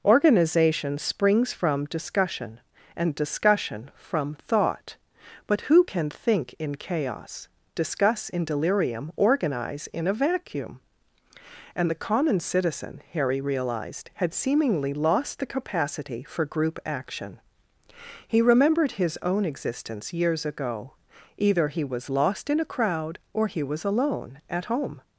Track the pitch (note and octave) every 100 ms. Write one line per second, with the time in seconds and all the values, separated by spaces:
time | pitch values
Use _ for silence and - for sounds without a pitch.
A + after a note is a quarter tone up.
0 | F#3 B3+ D#4+ A3 E3 E3 D#3+ D#3 C#3+ C#3+
1 | - - G3+ G#3+ B3 - E3 C#3+ D3 E3
2 | - G3+ F3+ - A2 A2+ _ _ - -
3 | E3+ C#3+ D3+ - G#3+ G#3 - G#2+ C3 _
4 | - E3 C#3+ D3+ - A3 D3 - - -
5 | _ _ - - - G#3 - E4 F4 F#3
6 | D3+ - - G3+ C3 - D3+ C#3+ - E3+
7 | C3+ - - - - _ _ - D#3+ -
8 | G#3 A3+ - F3 D#3+ D3 E3 G3+ D3 A#2
9 | D3+ - G3+ C4+ D3+ B2+ A#2 D3 - E3
10 | E3 A3 C#4+ F4+ - C#3+ A#2 B2+ _ _
11 | _ _ _ - - - - - E3+ E3
12 | - A3 D#4 G3 - F3+ F3+ - - C#3
13 | - E3+ C3 C3+ C#3 C3+ B2+ A#2 F2 -
14 | - - E3+ - C4 D4 C#4+ F3 C#3 C#3+
15 | D#3 G3+ C#4+ - C4+ C4 - F#3 D3 -
16 | - A#2+ C#3 - D3 D#3 D#3+ D#3+ - C3+
17 | - - G3+ D3 _ _ _ _ _ -
18 | - - - A3+ A#3 A#3+ D4 D#4+ D4 -
19 | F3 - F3+ G3 F#3+ C#3 C3 A#2+ - G#2+
20 | - E3+ E3+ D#3+ D3+ D3 C3 A2+ C3+ _
21 | _ - - - G3+ F3+ D3 E3 C#3 B2+
22 | - C3+ D#3 G3+ - D4 D#4+ - G#3+ E3
23 | D#3+ E3 _ G#3+ G#3+ E3 C#3 D3+ G3+ G#3
24 | C#4+ C#3 - C3+ _ F3 - B3 C#4 D3
25 | _